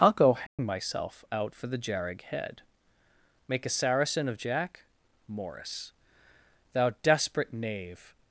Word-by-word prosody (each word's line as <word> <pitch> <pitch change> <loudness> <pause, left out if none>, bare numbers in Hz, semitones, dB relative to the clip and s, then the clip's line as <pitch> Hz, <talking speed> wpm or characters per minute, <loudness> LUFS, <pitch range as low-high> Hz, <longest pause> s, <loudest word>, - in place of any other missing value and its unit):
I'll - - +11
go 135 - +8
hang 130 +2 -6
myself 95 -3 -3
out 105 -1 -2
for - - -9
the 130 +1 -3
Jarig 100 -7 -4
Head. - - -6 0.9
Make 130 0 -1
a - - -3
Saracen 140 +3 +3
of 125 - -2
Jack? 155 - -2 0.5
MORRIS. 105 -4 -7 0.8
Thou 125 -2 +4
desperate 155 -2 +4
knave! 105 -6 -7
120 Hz, 130 wpm, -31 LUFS, 105-135 Hz, 0.9 s, I'll